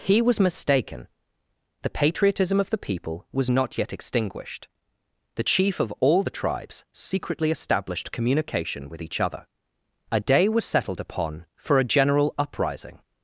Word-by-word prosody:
He 200 +3 +4
was 235 -1 +3
mistaken. 145 - +1 0.8
The - - -1
patriotism 195 +5 +2
of 200 - -1
the 220 - +1
people 85 - -7
was 130 -1 +1
not 130 +1 +1
yet - - -2
extinguished. 110 -5 -4 0.7
The - - -2
chief 190 0 +3
of 105 - -1
all 165 +9 +4
the - - -3
tribes - - -4
secretly 165 -4 -1
established 160 - -1
communication 115 - -2
with 80 +1 -12
each 80 - -5
other. - - -3 0.6
A 110 - +2
day 135 - +4
was 225 0 +2
settled - - 0
upon 80 +1 -6
for 140 -3 +2
a 130 - +3
general 140 +3 +3
uprising. 145 0 -4
145 Hz, 150 wpm, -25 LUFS, 115-190 Hz, 0.8 s, He